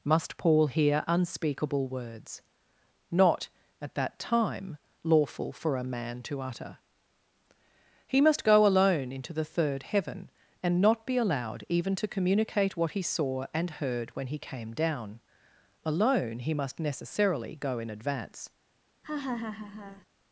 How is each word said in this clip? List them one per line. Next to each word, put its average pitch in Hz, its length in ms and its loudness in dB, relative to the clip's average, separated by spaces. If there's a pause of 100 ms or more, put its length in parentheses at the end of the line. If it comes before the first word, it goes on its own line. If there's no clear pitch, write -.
Must 156 340 2
Paul 156 280 6
hear 147 400 2
unspeakable 147 800 0
words, 120 540 -10 (720)
not, 180 380 4 (320)
at 147 140 -8
that 135 220 -2
time, 147 600 -2 (260)
lawful 147 480 2
for 139 240 -2
a 127 80 -4
man 120 400 -6
to 139 160 -6
utter? 131 380 -8 (1300)
He 269 140 4
must 302 240 4
go 214 200 8
alone 185 480 4
into 135 220 -8
the 156 100 -2
third 143 380 0
heaven, - 480 -2 (320)
and 175 180 2
not 214 260 4
be 254 120 -2
allowed 123 500 -2
even 180 280 0
to 208 120 -4
communicate 196 680 0
what 165 160 0
he 196 100 -2
saw 131 500 -2
and 165 300 -4
heard 120 320 -2
when 135 140 -6
he 143 100 -4
came 113 340 -8
down; 117 480 -4 (640)
alone, 160 560 0
he 151 140 -2
must 139 240 -4
necessarily 151 800 -2
go 131 240 -4
in 113 100 -6
advance. 113 640 -8 (1800)